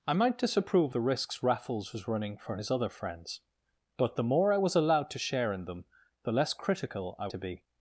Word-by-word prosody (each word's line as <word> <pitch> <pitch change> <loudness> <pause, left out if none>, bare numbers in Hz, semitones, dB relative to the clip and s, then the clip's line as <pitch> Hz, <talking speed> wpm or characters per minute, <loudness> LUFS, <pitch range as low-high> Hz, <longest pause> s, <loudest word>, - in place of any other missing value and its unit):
I - - +3
might 240 +5 +3
disapprove 195 - +3
the 120 - -1
risks 130 0 -1
Raffles 120 -5 0
was 115 +1 -9
running 105 -2 -2
for - - -7
his 105 +3 -6
other 125 -4 +1
friends, 85 -2 -8 0.6
but - - +1
the 125 - +1
more 170 - +4
I - - +4
was 190 -2 +2
allowed 155 -3 +4
to - - -6
share 120 -6 0
in 90 -2 -7
them 90 0 -10 0.4
the 120 - -1
less 145 +5 +3
critical 100 - -3
I 100 - -3
to - - -7
be. 90 -1 -8
125 Hz, 215 wpm, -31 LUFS, 100-170 Hz, 0.6 s, more